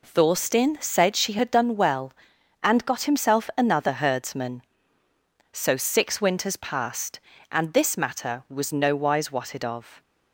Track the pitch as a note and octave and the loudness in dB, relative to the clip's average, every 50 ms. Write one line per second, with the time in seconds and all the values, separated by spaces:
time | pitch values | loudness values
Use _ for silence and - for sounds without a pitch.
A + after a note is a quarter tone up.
0 | _ - - F3 D#3+ D#3 F3+ - - - - A#3 B3 C#4+ D#4 - - - - - | _ -2 2 4 4 4 4 0 -2 0 2 2 2 2 0 -2 -6 -2 4 4
1 | E3+ G3 - - - - G3+ G#3 B3 A#3+ - A#3 A#3 A#3+ A3 G3+ G3 D#3 C3+ C3 | 4 4 4 0 -2 -2 0 -2 -2 2 2 2 2 2 2 2 2 2 2 0
2 | C3 C3+ _ _ _ _ _ _ _ _ _ _ - G3 A3+ B3 - - B3 - | -6 -10 _ _ _ _ _ _ _ _ _ _ 2 4 4 4 2 0 -4 -2
3 | - D4 D4 C4 - A#3 G#3+ A3 - - - - B3 A3+ E3+ D3+ - D3 C3 B2 | 0 0 0 2 2 2 2 2 0 -2 -2 0 2 2 2 2 0 -2 -2 0
4 | D3 C#3+ C3 B2+ - - - C#3 B2+ B2 B2 B2 _ _ _ _ _ _ _ _ | 0 0 0 0 -4 -8 -6 -6 -6 -6 -6 -10 _ _ _ _ _ _ _ _
5 | _ _ _ _ _ _ _ _ _ _ _ - - - C3 C3 - - - A#3 | _ _ _ _ _ _ _ _ _ _ _ -4 0 0 0 0 -2 0 2 0
6 | - - - - G#3 F#3+ F3+ F3+ - G3 - - - - - C3+ A#2+ A#2+ - - | 0 0 -2 0 0 0 0 0 -4 -6 -6 -6 -8 -6 -4 -4 -4 -4 -6 -8
7 | - - - - _ - - - - _ - D#3+ E3 D#3+ D#3+ C4 D#4 - - G3+ | -10 -10 -12 -16 _ -20 -20 -20 -16 _ -2 -2 -2 2 2 2 2 2 -2 -2
8 | D3 B2 - - - C3 A#2+ B2+ - _ C#3 C3+ C#3+ - D#3 C#3+ C#3+ C#3+ D3 C#3+ | -4 -4 -6 -6 -6 -6 -6 -6 -10 _ -6 -6 -4 -2 0 2 2 2 2 2
9 | D3 C#3+ D3 D3+ D3+ - C#3 B2 - - - C#3 - A#2 A#2 A#2+ - - - - | 2 0 0 0 -2 -2 -4 -6 -6 -6 -8 -6 -6 -6 -6 -8 -12 -16 -20 -20
10 | _ _ _ _ _ _ | _ _ _ _ _ _